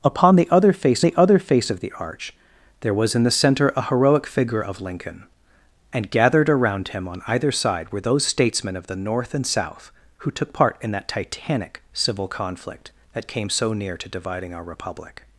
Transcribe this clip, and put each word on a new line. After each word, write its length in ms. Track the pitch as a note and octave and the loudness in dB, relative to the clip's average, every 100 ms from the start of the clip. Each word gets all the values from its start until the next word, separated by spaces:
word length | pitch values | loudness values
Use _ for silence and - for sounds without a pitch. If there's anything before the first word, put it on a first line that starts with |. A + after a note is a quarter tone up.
Upon 320 | D3 - F3+ | 0 4 6
the 120 | F#3 E3 | 6 6
other 240 | F3+ G3 | 6 4
face 320 | F3+ C3+ A#2+ | 4 0 2
the 120 | E3+ | 2
other 240 | - F#3 G3 | 4 4 4
face 320 | - B2+ - | 4 0 2
of 100 | F#2+ | -6
the 120 | - - | -8 -10
arch 360 | E2 - - _ _ _ _ _ | -12 -10 -16 _ _ _ _ _
there 140 | A2+ | -2
was 200 | G2+ A2 | 0 2
in 80 | A#2+ | 2
the 80 | A#2+ | 2
center 420 | - C#3+ C3+ C#3+ - | 4 4 4 2 0
a 80 | |
heroic 420 | A#2 B2+ C3+ D3 - | -2 2 4 4 0
figure 360 | - A#2 A2 | -2 0 -2
of 180 | G2+ F#2+ | -4 -8
Lincoln 440 | F#2+ F2+ - E2+ - _ _ _ _ _ _ | -10 -10 -12 -16 -20 _ _ _ _ _ _
and 180 | B2 G2+ | -6 -2
gathered 380 | A2+ A#2+ D#3 D3+ | 4 4 6 4
around 400 | C#3+ A#2 G2 F#2+ | 2 2 0 -6
him 180 | G2+ F#2 | -8 -8
on 160 | F2+ - | -10 -4
either 260 | A#2+ D3 | -2 0
side 380 | - A#2+ F2 E2 | 0 -2 -2 -6
were 100 | G2+ | -6
those 240 | A2+ C#3+ | 0 0
Statesmen 500 | - - A#2+ - G#2 | 0 2 2 0 -6
of 120 | F#2 - | -8 -8
the 100 | F#2+ | -8
North 360 | G2 A#2 A#2+ | -4 -4 -4
and 140 | C#3+ B2+ | -6 -2
South 460 | - D#2+ - - _ _ _ | -2 -4 -10 -20 _ _ _
who 120 | C#3+ | -8
took 260 | - D3 | -6 -8
part 240 | - C3 - | 2 0 0
in 100 | A#2 | -6
that 160 | G2+ - | -6 -6
titanic 760 | A2 - - - C3+ F2 - _ | -8 -8 -10 -4 -4 -4 -14 _
civil 360 | - - G2+ F#2+ | -6 -4 -4 -6
conflict 640 | - F#2+ F2+ - - - _ _ | -6 -6 -8 -12 -16 -20 _ _
that 160 | A#2 - | -12 -8
came 220 | A#2+ G2+ | -6 -4
so 240 | - A2+ | -2 -2
near 240 | G#2+ G2 E2+ | -2 -6 -8
to 100 | G2 | -10
dividing 460 | F#2+ F#2 F2+ F2+ | -10 -8 -8 -8
our 100 | E2+ | -12
Republic. 600 | E2+ D#2+ F#2 F2 D#2 - - | -12 -12 -12 -12 -16 -20 -20